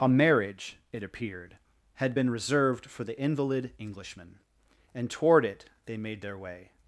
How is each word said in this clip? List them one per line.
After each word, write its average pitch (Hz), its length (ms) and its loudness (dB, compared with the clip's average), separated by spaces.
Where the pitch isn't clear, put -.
A 131 60 6
marriage, 127 680 4
it 110 120 -10
appeared, 92 540 -12
had 127 220 -2
been 127 160 0
reserved 127 560 0
for - 180 -12
the 113 180 -8
invalid 135 580 -2
Englishman, 95 600 -14
and 120 160 -4
toward 156 340 6
it 98 200 -6
they 113 100 -8
made 107 240 -8
their 101 160 -10
way. 92 320 -14